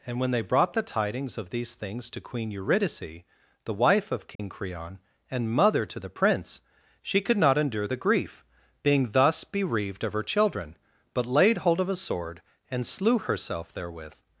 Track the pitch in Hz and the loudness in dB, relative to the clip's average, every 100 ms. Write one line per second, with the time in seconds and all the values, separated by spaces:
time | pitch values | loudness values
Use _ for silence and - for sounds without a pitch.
0 | - 123 127 123 101 127 180 226 - 113 | -6 -2 0 0 2 2 4 0 -2 -2
1 | 104 120 135 - 90 120 117 - 98 113 | -2 -2 -6 -6 -6 -6 -6 -8 -8 -8
2 | - 104 - 120 110 101 98 196 202 - | -8 -12 -8 -6 -4 -4 0 2 0 -4
3 | 85 82 _ _ _ _ - 101 127 208 | -10 -12 _ _ _ _ -8 2 4 4
4 | - 120 - - 101 - 95 87 85 92 | 0 -6 -6 -8 -8 -6 -6 -6 -8 -12
5 | _ _ _ 131 113 120 202 156 107 110 | _ _ _ -4 0 4 4 2 -2 -6
6 | 92 - 202 131 - - _ _ _ _ | -10 0 2 2 -4 -14 _ _ _ _
7 | - 202 196 214 156 139 147 107 104 127 | -2 -2 2 4 4 4 0 -2 -2 -2
8 | 190 220 92 - _ _ _ _ 147 143 | 0 0 -2 -12 _ _ _ _ 2 2
9 | 120 127 139 - - 202 190 113 101 95 | 4 4 4 2 -4 -4 0 0 -2 -4
10 | 107 107 107 208 208 104 78 - _ _ | -2 -2 -2 2 2 0 -8 -14 _ _
11 | _ - 120 131 202 233 175 170 185 185 | _ -4 2 4 4 4 2 2 0 -2
12 | - 90 85 85 _ _ _ 127 123 - | -2 -2 -4 -10 _ _ _ -4 -4 0
13 | 202 240 - 101 - 87 85 98 87 82 | 2 2 0 -2 -2 -6 -6 -8 -8 -8
14 | 78 - _ _ | -12 -16 _ _